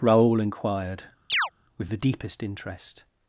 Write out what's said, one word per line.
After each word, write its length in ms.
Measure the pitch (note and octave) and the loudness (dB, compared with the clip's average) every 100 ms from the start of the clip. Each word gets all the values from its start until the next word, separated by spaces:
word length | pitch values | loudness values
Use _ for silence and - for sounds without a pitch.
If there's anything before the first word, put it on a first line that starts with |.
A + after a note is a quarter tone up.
Raoul 380 | A#2 A2+ A#2 A2+ | 6 6 6 4
inquired, 640 | G#2+ - G#2+ G2 F#2 F#2+ - _ _ - - _ _ - | 0 -2 -4 -2 -6 -10 -14 _ _ -2 -2 _ _ -12
with 140 | F#2 | -8
the 80 | G#2+ | -2
deepest 440 | C3+ B2 G#2 - | -2 -2 -8 -10
interest. 640 | G#2+ G2+ F#2+ F2+ - - _ _ | -10 -10 -12 -14 -16 -20 _ _